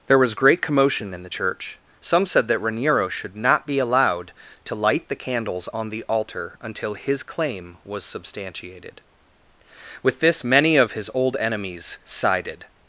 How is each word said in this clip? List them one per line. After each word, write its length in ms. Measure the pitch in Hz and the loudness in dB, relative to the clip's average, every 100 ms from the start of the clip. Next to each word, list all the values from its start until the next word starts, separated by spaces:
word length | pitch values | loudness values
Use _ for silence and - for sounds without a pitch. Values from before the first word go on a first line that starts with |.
| - | 4
There 120 | 135 | 4
was 140 | 123 | 4
great 280 | 107 135 - | 4 4 4
commotion 520 | - 139 139 - 101 | 2 2 2 2 -6
in 100 | 90 | -10
the 60 | 90 | -10
church. 540 | - 95 - - - _ _ | -4 -4 -4 -12 -16 _ _
Some 260 | - 170 190 | 0 2 4
said 220 | 143 113 | 0 2
that 120 | 113 | 0
Raniero 480 | 110 110 143 127 95 | 0 0 2 2 2
should 280 | - 101 101 | -4 -8 -2
not 300 | 120 143 - | 2 2 2
be 120 | 139 | 0
allowed 540 | 123 123 123 87 90 - - - | 2 4 2 0 -6 -18 -20 -18
to 100 | - | -8
light 340 | 107 104 147 - | 2 2 2 -2
the 80 | - | -8
candles 520 | - 123 104 90 - | -2 -2 -2 -4 -6
on 160 | 113 110 | -6 -4
the 160 | 110 - | -6 0
altar 480 | 110 107 92 85 - | 0 0 -6 -10 -10
until 340 | - - 110 | -12 -6 -6
his 280 | 101 - 139 | -4 -2 -2
claim 560 | - - 156 101 87 87 | -4 -4 -4 -4 -12 -16
was 220 | 98 101 | -8 -8
substantiated. 960 | - 98 - - 95 87 90 90 - - _ _ _ _ _ _ _ - - - | -8 -10 -10 -10 -10 -10 -14 -16 -18 -20 _ _ _ _ _ _ _ -20 -20 0
With 180 | 131 - | 0 4
this 240 | 160 165 | 2 2
many 320 | 120 131 160 156 | 2 4 6 4
of 160 | 113 | 4
his 180 | 113 101 | 0 -4
old 220 | 131 131 123 | 0 0 0
enemies 600 | 113 107 98 87 - - | -2 -2 -6 -8 -12 -14
sided. 600 | - - 110 92 85 78 - _ | -12 -2 0 0 -2 -12 -18 _